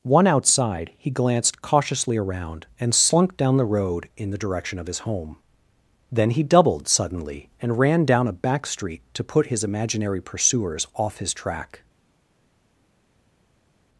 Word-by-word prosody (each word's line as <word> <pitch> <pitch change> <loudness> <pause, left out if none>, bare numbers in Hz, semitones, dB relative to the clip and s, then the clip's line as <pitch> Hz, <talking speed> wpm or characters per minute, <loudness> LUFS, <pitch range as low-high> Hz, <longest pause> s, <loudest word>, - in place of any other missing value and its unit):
One 150 +8 +5
outside, 120 - +3
he 150 - -6
glanced 125 -2 +1
cautiously 135 -5 0
around 90 -5 -7
and 120 -1 -2
slunk 180 +7 +5
down 135 -2 +2
the 130 - +2
road 100 -5 -3
in 105 -3 -7
the 100 - -6
direction 95 -3 -6
of 85 - -12
his 90 - -5
home. 90 -9 -8 0.7
Then 115 -1 +1
he 160 +6 0
doubled 175 +4 +4
suddenly 85 -8 -1
and 120 0 -3
ran 155 +5 +4
down 125 -2 +3
a 105 - -5
back 130 +10 -3
street 85 -9 -7
to - - -5
put 155 -1 +1
his 120 -6 -2
imaginary 105 -2 -3
pursuers - - 0
off - - -4
his - - -2
track. - - -9
115 Hz, 150 wpm, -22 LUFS, 95-135 Hz, 0.7 s, One